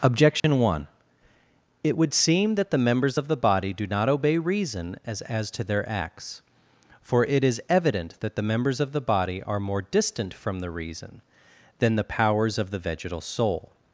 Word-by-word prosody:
Objection 150 Hz, +3 st, +5 dB
one: 80 Hz, -, +1 dB, 1.0 s
It 155 Hz, -, +2 dB
would 160 Hz, -2 st, +2 dB
seem 190 Hz, +9 st, +4 dB
that 200 Hz, -3 st, -1 dB
the 150 Hz, -, +3 dB
members 125 Hz, +3 st, +2 dB
of 145 Hz, -, -1 dB
the 155 Hz, -, +1 dB
body 95 Hz, -5 st, +2 dB
do 105 Hz, +3 st, -5 dB
not 100 Hz, +4 st, -1 dB
obey 150 Hz, +3 st, +3 dB
reason 165 Hz, -, -2 dB
as 110 Hz, -4 st, -6 dB
as 110 Hz, -2 st, -4 dB
to -, -, -5 dB
their 105 Hz, -1 st, -2 dB
acts. 95 Hz, -6 st, -7 dB, 0.6 s
For 120 Hz, -1 st, +2 dB
it 140 Hz, -1 st, +1 dB
is 125 Hz, -3 st, +2 dB
evident 150 Hz, -, +1 dB
that 110 Hz, -1 st, -6 dB
the -, -, 0 dB
members 120 Hz, +6 st, 0 dB
of 145 Hz, 0 st, -1 dB
the 150 Hz, -, -1 dB
body 95 Hz, -4 st, -1 dB
are 105 Hz, -1 st, -3 dB
more 100 Hz, 0 st, -3 dB
distant 120 Hz, -, -1 dB
from 95 Hz, -4 st, -6 dB
the 90 Hz, -, -6 dB
reason, 80 Hz, -1 st, -10 dB, 0.6 s
than 115 Hz, -2 st, +3 dB
the 105 Hz, -, 0 dB
powers 110 Hz, -1 st, +1 dB
of 105 Hz, -2 st, -3 dB
the 100 Hz, -, -4 dB
vegetal 85 Hz, -2 st, -6 dB
soul. -, -, -3 dB
115 Hz, 185 wpm, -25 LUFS, 100-145 Hz, 1.0 s, Objection